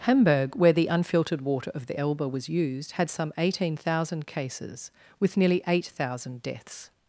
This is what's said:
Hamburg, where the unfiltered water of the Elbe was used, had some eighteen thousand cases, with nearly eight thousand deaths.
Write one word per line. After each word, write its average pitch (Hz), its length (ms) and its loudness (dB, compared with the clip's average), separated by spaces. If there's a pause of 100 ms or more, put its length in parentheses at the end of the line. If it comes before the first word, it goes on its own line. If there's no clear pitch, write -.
Hamburg, 156 500 4
where 170 180 6
the 160 140 4
unfiltered 170 540 0
water 135 340 -4
of 131 100 -8
the - 140 -6
Elbe 147 280 -2
was 131 220 -4
used, 147 460 -4
had - 200 -2
some 156 300 -4
eighteen 170 380 0
thousand 160 500 -2
cases, - 640 -8 (300)
with 196 160 2
nearly 180 320 4
eight 175 180 2
thousand 127 560 -8
deaths. - 480 -12 (180)